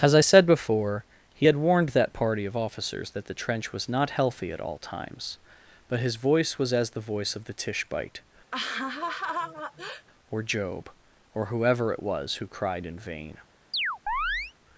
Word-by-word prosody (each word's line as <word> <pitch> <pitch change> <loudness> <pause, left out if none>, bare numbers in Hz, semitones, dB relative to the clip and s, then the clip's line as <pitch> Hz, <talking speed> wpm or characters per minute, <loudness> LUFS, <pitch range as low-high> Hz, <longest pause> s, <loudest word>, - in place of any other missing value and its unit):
As 145 +1 +8
I 155 - +11
said 190 +4 +10
before, 110 -10 +3 0.3
he 150 - +5
had 155 -2 +9
warned 170 +2 +4
that - - +3
party 110 -3 -1
of 100 - -8
officers 110 -2 -4
that - - -7
the - - -8
trench 115 -2 -4
was 95 +3 -4
not 140 +4 +1
healthy 130 -2 -1
at - - -9
all - - -7
times, - - -9 0.5
but 125 -1 -1
his 120 -3 0
voice 150 +7 +2
was 130 -2 0
as 120 -2 +2
the 115 - -8
voice 105 -2 -2
of 105 +1 -11
the 120 - -11
Tishbite, - - -4 2.1
or 110 - -3
Job, 105 -5 -4 0.5
or 110 0 -2
whoever 120 +1 +2
it - - -5
was - - -2
who - - -8
cried 90 -1 -5
in 85 0 -10
vain. 80 -6 -12
115 Hz, 160 wpm, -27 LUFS, 105-135 Hz, 2.1 s, I